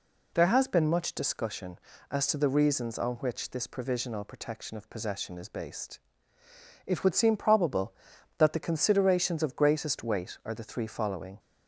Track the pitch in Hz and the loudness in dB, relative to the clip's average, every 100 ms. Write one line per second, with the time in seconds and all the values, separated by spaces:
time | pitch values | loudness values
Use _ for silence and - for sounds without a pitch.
0 | _ _ _ - 175 247 262 170 156 170 | _ _ _ 2 4 4 4 2 4 0
1 | - - 143 - 113 - 92 87 - - | -2 -4 -4 -4 -6 -4 -10 -12 -20 -20
2 | - 139 - 143 143 143 147 139 117 - | -6 -4 -2 0 2 4 4 2 -4 -2
3 | 120 120 131 - - 127 - - 123 123 | -2 0 -4 -4 -8 -6 -6 -6 -2 -2
4 | 123 107 104 - - 113 - 110 - 113 | -2 -6 -6 -10 -10 -10 -8 -10 -10 -6
5 | 110 98 - 87 90 101 80 - - - | -4 -4 -6 -8 -8 -8 -8 -10 -12 -16
6 | _ _ _ _ - - - - - 185 | _ _ _ _ -20 -20 -20 -18 -4 2
7 | 190 - 226 214 - 214 165 98 95 _ | 2 4 2 2 4 4 4 0 -2 _
8 | - - _ _ 151 160 - 160 - 202 | -20 -20 _ _ 4 4 -2 0 2 4
9 | 190 180 - 165 147 - 147 151 147 - | 4 2 0 -2 -2 2 2 4 -2 -4
10 | 117 101 95 - - 113 110 - 110 - | 0 -2 -2 -10 -8 -8 -6 -4 -4 -2
11 | 107 92 90 104 _ _ | -2 -2 -8 -12 _ _